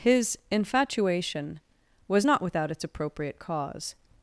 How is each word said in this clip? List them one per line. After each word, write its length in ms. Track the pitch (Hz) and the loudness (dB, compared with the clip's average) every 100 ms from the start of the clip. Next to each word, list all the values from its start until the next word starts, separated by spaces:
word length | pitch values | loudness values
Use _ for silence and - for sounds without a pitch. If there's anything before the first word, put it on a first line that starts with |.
His 320 | 233 254 226 - _ | 6 4 2 -6 _
"infatuation" 1080 | 214 202 254 277 - 196 175 175 156 147 160 _ _ _ _ - | -2 0 0 0 0 2 0 -2 -6 -8 -12 _ _ _ _ 0
was 180 | 202 | 4
not 180 | 196 196 | 4 2
without 300 | 180 165 156 | 0 -2 -2
its 140 | 165 | -6
appropriate 520 | 160 - 151 - 147 - | -10 -6 -6 -4 -8 -8
cause. 600 | - 160 143 - - - _ _ | -6 -4 -4 -8 -12 -14 _ _